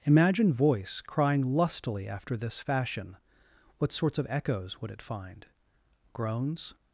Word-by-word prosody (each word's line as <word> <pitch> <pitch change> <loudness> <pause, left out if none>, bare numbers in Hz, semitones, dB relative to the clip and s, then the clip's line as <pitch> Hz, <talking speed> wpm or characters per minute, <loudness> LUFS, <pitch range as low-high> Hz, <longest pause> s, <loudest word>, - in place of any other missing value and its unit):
Imagine 170 +6 +7
voice 130 -7 +2
crying 140 -3 +2
lustily 120 - 0
after 100 +5 -6
this 115 0 -5
fashion 115 -9 -3 0.6
what 145 - +1
sorts 155 -2 +1
of 145 -3 -1
echoes 100 -10 -3
would 110 - -7
it - - -14
find? 95 -5 -11 0.7
Groans? 120 +8 -3
130 Hz, 130 wpm, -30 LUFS, 110-150 Hz, 0.7 s, Imagine